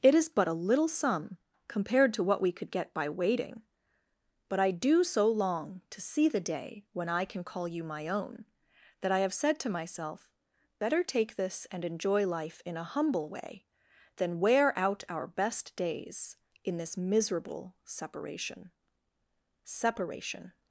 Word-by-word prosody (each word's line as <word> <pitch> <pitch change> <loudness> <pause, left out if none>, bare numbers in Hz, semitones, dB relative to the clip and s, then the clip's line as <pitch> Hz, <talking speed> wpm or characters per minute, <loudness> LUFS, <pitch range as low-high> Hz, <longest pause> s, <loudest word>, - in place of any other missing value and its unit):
It 265 +3 +10
is 325 0 +6
but 200 - +3
a 165 - 0
little 230 - +3
sum 250 - +2 0.3
compared 235 +4 +4
to 225 - +1
what 200 +2 +2
we 185 -1 +3
could - - -10
get 180 - -4
by - - -1
waiting, 225 +9 -1 0.9
but 195 - -1
I 190 0 +5
do 280 - +5
so 220 -12 +4
long 190 -4 0
to - - -10
see 300 +10 +4
the 210 -10 0
day 225 - -6
when 175 -1 -5
I 170 +1 +1
can 190 -1 -7
call 175 0 -6
you 170 0 -6
my 155 -1 -7
own, 210 +5 -4 0.6
that 190 - 0
I 190 - +4
have 190 -1 +1
said 300 +6 +2
to 255 - -3
myself, 165 -4 -5 0.5
better 330 +3 +2
take 225 -9 0
this 190 0 -1
and 180 -3 -6
enjoy 195 +5 +1
life 165 -3 -5
in 170 -2 -7
a 165 +1 -7
humble 285 - 0
way - - -12 0.5
than 175 -2 -2
wear 265 +8 +6
out 195 +2 +1
our 165 -3 -5
best 195 +6 -1
days 175 -4 -3 0.3
in 190 -4 -2
this 170 +3 -3
miserable 185 -1 0
separation - - -6 0.9
separation. 230 0 -2
190 Hz, 165 wpm, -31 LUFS, 175-235 Hz, 0.9 s, It